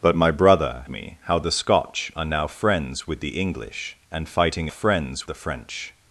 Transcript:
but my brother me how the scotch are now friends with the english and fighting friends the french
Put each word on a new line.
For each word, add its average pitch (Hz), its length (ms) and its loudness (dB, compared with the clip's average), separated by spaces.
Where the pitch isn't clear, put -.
but 85 140 6
my 82 160 6
brother 78 560 4
me 58 360 -12
how 85 160 0
the 82 100 -2
scotch - 640 0
are 80 120 -4
now 76 220 -2
friends 82 600 -2
with - 140 -6
the 76 180 -4
english 80 580 -6
and 80 160 -6
fighting 85 400 0
friends 76 600 -2
the 78 80 -8
french - 600 -10